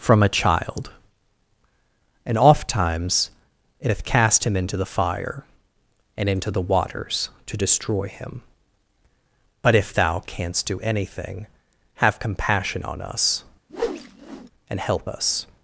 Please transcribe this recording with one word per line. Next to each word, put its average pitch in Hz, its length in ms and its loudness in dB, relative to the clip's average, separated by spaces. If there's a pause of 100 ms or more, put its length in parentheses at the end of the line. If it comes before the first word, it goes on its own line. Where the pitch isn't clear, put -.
"From 104 220 6
a 101 60 4
child. - 600 0 (1400)
And 117 100 -2
oft 139 320 6
times 87 640 0 (500)
it 113 120 -2
hath - 160 -2
cast 113 420 4
him 104 80 2
into 92 220 -2
the 92 160 -4
fire, 92 520 -2 (720)
and 101 120 0
into 95 240 0
the 98 80 0
waters, - 720 -2 (160)
to 110 100 -6
destroy 98 500 0
him; - 360 -12 (1160)
but 117 140 6
if 101 180 2
thou 85 280 0
canst - 460 -6
do 95 120 -4
anything, 101 680 -6 (480)
have - 260 2
compassion 98 640 -2
on - 160 -8
us, - 420 -4 (1300)
and 95 140 -6
help - 280 -2
us." - 380 -4 (180)